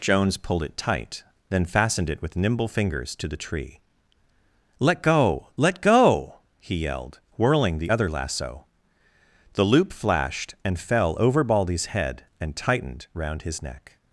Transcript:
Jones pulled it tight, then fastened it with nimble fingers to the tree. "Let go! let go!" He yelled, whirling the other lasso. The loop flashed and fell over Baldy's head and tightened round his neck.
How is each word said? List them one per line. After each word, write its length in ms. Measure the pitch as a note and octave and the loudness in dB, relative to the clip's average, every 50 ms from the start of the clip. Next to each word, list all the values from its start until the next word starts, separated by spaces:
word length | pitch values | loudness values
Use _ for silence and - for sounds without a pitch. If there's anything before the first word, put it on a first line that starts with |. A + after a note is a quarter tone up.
Jones 340 | - - G2 G2 G2 G2 F#2 | 2 2 2 4 4 2 0
pulled 280 | - - - F2+ E2+ D2+ | -4 -4 -2 -2 -2 -2
it 140 | C#2 - | -4 -8
tight, 460 | - - - G2 B1+ A1 - - - _ _ _ _ _ _ | -6 -4 -2 -2 -2 -4 -10 -16 -18 _ _ _ _ _ _
then 120 | G2 F#2 F2 | -2 -2 -2
fastened 460 | E2+ - G#2 G#2+ A2+ - - F2+ D2+ | 0 0 0 0 0 0 -2 -2 -4
it 120 | D2+ - | -4 -6
with 140 | - E2 - | -8 -8 -4
nimble 320 | F2+ F#2+ G#2+ A#2+ A#2 A#2 | -2 0 0 0 -2 -4
fingers 480 | A2 - A2+ G#2 F#2+ D#2 C2+ B1 - - | -4 -2 -2 -2 -2 -2 -4 -8 -8 -10
to 120 | - - | -8 -8
the 100 | D#2 - | -8 -8
tree. 420 | - - - E2+ D#2 B1 - - _ _ _ _ _ _ _ _ _ _ _ _ _ _ _ _ _ _ _ _ _ | -10 -8 -8 -6 -8 -8 -10 -16 _ _ _ _ _ _ _ _ _ _ _ _ _ _ _ _ _ _ _ _ _
"Let 240 | A#2+ D#3 F3 - - | 0 0 0 2 2
go! 460 | D#3+ D#3+ D#3 C3 G2 D2 C2 - _ _ | 4 4 6 4 4 2 0 -6 _ _
let 220 | - C#3 F3+ F#3 - | 2 2 2 2 2
go!" 600 | - G3+ A3 B3+ B3+ F3 A2 C#2+ B1+ - - _ _ _ _ _ | 2 4 6 8 6 6 4 2 -2 -8 -16 _ _ _ _ _
He 180 | _ - F#2 | _ -6 -4
yelled, 440 | E2 D#2+ D2 C2 B1+ B1+ C2 - _ _ _ _ | -4 -2 -4 -4 -6 -8 -12 -16 _ _ _ _
whirling 400 | - A2 C3 D#3 D3+ B2+ F2+ E2 | 0 2 4 4 4 2 2 0
the 160 | D#2 E2+ E2 | -2 0 0
other 180 | A2 A2+ A2+ E2+ | 0 0 0 -2
lasso. 580 | D#2 C#2 C2 C2 - - C2+ B1 B1 - _ _ _ _ _ _ _ _ _ _ _ _ _ _ _ _ _ _ _ | 0 -4 -6 -6 -6 -6 -8 -8 -10 -14 _ _ _ _ _ _ _ _ _ _ _ _ _ _ _ _ _ _ _
The 100 | - G2 | 2 4
loop 280 | G2+ A#2+ D#3 G3 G3 | 6 6 4 4 2
flashed 640 | - - - G#2+ F2+ D#2 C2+ C2+ - - - - - _ _ | -6 -4 -2 0 0 0 -2 -4 -6 -10 -12 -12 -16 _ _
and 160 | G2 F#2 F2 | -4 -4 -4
fell 360 | - - A#2+ A#2 F#2+ E2 D#2+ - | -4 -2 0 0 0 0 0 2
over 260 | G#2+ B2+ B2+ D#3 D3 | 2 2 2 2 0
Baldy's 420 | A2+ A2+ G#2 F#2+ F2 F2 E2 - | 2 2 0 2 0 -2 -4 -6
head 380 | - - G#2 D#2+ C2+ B1+ - _ _ _ _ | -4 -4 -4 -4 -4 -6 -8 _ _ _ _
and 160 | E2 D#2 D2 | -10 -8 -8
tightened 520 | - - - B2+ B2 - C2 B1+ D#2+ - _ _ | -4 -2 -2 -2 -2 -4 -10 -12 -14 -16 _ _
round 280 | E2+ D#2 D2+ D#2 D2+ | -6 -6 -6 -6 -6
his 200 | - E2+ D#2 - | -8 -8 -8 -8
neck. 360 | D2+ C#2 C2 - _ - _ _ _ _ | -10 -12 -12 -14 _ -20 _ _ _ _